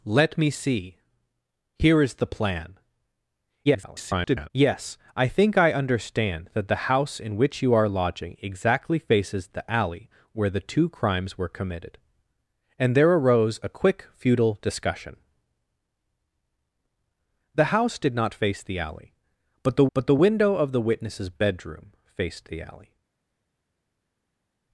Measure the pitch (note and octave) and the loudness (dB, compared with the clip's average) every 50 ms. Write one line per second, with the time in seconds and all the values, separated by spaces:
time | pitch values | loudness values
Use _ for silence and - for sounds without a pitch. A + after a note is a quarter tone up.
0 | _ G#2 G#2 C3+ D#3 D#3+ - - D#3 D3 C#3 - - C#3 B2+ G#2 F2 F#2 - _ | _ 2 2 2 2 2 2 0 0 0 -2 -2 -4 -2 -2 -2 -4 -10 -18 _
1 | _ _ _ _ _ _ _ _ _ _ _ _ _ _ _ - - D#3 E3 D#3 | _ _ _ _ _ _ _ _ _ _ _ _ _ _ _ 0 2 4 4 4
2 | D3 A#2+ - - B2 - - - A2 G2 F2+ - - F2+ F#2+ _ _ _ _ _ | 2 2 0 -6 -6 -6 -4 -4 -4 -2 -2 -6 -8 -12 -20 _ _ _ _ _
3 | _ _ _ _ _ _ _ _ _ _ _ _ _ C#3+ C3+ G#2+ - - - - | _ _ _ _ _ _ _ _ _ _ _ _ _ 2 2 2 -2 -16 -18 -16
4 | - - G2 F2+ F2 - C#3 - D2+ - - C3 C#3 C3 G2 - - - - _ | -6 -4 -2 -2 0 0 -2 -2 -4 -6 0 2 2 2 2 -4 -10 -16 -16 _
5 | _ _ _ - C3 B2+ - - G3+ G#3+ G3+ G3 E3+ D#3+ - C#3 C#3 B2+ B2+ A2 | _ _ _ -2 -2 0 2 2 2 4 4 4 2 4 2 0 0 0 -2 -2
6 | - - _ A#2 A2 G2+ E2+ D#2+ F2+ - _ A2 G2+ G2+ G#2 - - - C3 C3+ | -2 -4 _ -2 -2 -2 -2 -6 -10 -6 _ -6 -2 -2 -2 -2 0 0 0 0
7 | D3+ D3 - - G2+ A2+ G#2+ G2+ C3 D3 - - C3+ B2+ A#2 A2 G#2+ G#2 G2 F#2+ | 0 -2 -8 -12 -8 -6 0 0 0 0 0 -2 2 4 4 4 4 2 0 0
8 | F2+ F2 - - - E2+ - _ - G2+ F#2+ - - A2+ A#2+ C3+ - - E3 D#3 | -2 -2 -2 -6 -12 -12 -12 _ -12 -12 -10 -2 0 0 0 0 -2 -4 -4 -4
9 | _ _ A#2 G#2 F#2+ - - G2 - - _ - - - A2+ A#2 G#2+ E2+ E2+ - | _ _ 2 2 2 0 -6 -8 -8 -8 _ -12 -8 -4 -2 -2 -2 -2 -6 -10
10 | A2 _ _ _ _ _ _ A2 G#2 G2 F#2 G2+ - - - D3 E3 E3+ - - | -14 _ _ _ _ _ _ -2 -2 -2 -2 -4 -6 -2 0 0 0 0 -2 -2
11 | - G#2+ F#2 F#2 F#2 F#2 - - F#2 E2+ - - G2 F#2 E2+ E2+ - - _ _ | 0 0 0 0 -4 -6 -6 -8 -8 -8 -6 -8 -8 -8 -8 -10 -12 -16 _ _
12 | _ _ _ _ _ _ _ _ _ _ _ _ _ _ _ - B2+ B2+ A#2+ C#3 | _ _ _ _ _ _ _ _ _ _ _ _ _ _ _ -2 0 2 4 4
13 | D3 E3+ F3+ E3 C3 B2+ B2 A#2 A2 A2+ A2 - - A#2+ - - - F#3+ F#3 - | 6 6 4 4 4 4 4 4 4 2 0 -6 -10 -12 -6 0 0 0 0 0
14 | - - _ _ - B2+ B2 A#2 A2+ A2+ G#2 - - G#2 - - - F#2 E2 - | -12 -20 _ _ 2 2 4 4 4 2 0 -2 -6 -6 -6 -2 -4 -4 -4 -4
15 | - - - _ _ _ _ _ _ _ _ _ _ _ _ _ _ _ _ _ | -12 -16 -18 _ _ _ _ _ _ _ _ _ _ _ _ _ _ _ _ _
16 | _ _ _ _ _ _ _ _ _ _ _ _ _ _ _ _ _ _ _ _ | _ _ _ _ _ _ _ _ _ _ _ _ _ _ _ _ _ _ _ _
17 | _ _ _ _ _ _ _ _ _ _ _ D3+ D3+ C#3 - G#3+ A#3+ A#3 - - | _ _ _ _ _ _ _ _ _ _ _ 0 2 2 2 2 2 0 -2 -2
18 | - C#3+ A#2+ A#2+ A2+ G#2 - - A2 G2+ G2+ - - - F#2+ F2 E2 D#2 - - | -4 -2 0 0 -2 -2 -2 -2 -2 -2 -2 -4 -8 -8 -6 -6 -6 -8 -10 -14
19 | - - _ _ _ _ _ _ _ _ _ _ _ - A#2 - C#3 C3+ _ C3+ | -20 -20 _ _ _ _ _ _ _ _ _ _ _ -2 4 4 4 4 _ -2
20 | B2 - C#3+ C3+ E3+ G#3 A3 G#3 G#3+ G3+ G3+ F3+ D3+ C#3 C3 B2 A2 A2+ A2+ - | 2 2 4 4 4 2 4 2 2 2 2 0 -2 0 0 -2 0 0 -2 -2
21 | A2 G#2+ - - G2+ F2+ - _ G#2 G2+ F#2+ F2 - F2 D#2 - - - _ _ | -4 -10 -8 -8 -8 -8 -2 _ 0 0 0 -2 -10 -14 -14 -14 -18 -20 _ _
22 | _ _ _ - F#2 E2 - - _ - F2 D#2+ D#2 - - - - _ _ _ | _ _ _ -6 -6 -6 -6 -12 _ -12 -12 -12 -12 -14 -16 -20 -20 _ _ _
23 | _ _ _ _ _ _ _ _ _ _ _ _ _ _ _ _ _ _ _ _ | _ _ _ _ _ _ _ _ _ _ _ _ _ _ _ _ _ _ _ _
24 | _ _ _ _ _ _ _ _ _ _ _ _ _ _ | _ _ _ _ _ _ _ _ _ _ _ _ _ _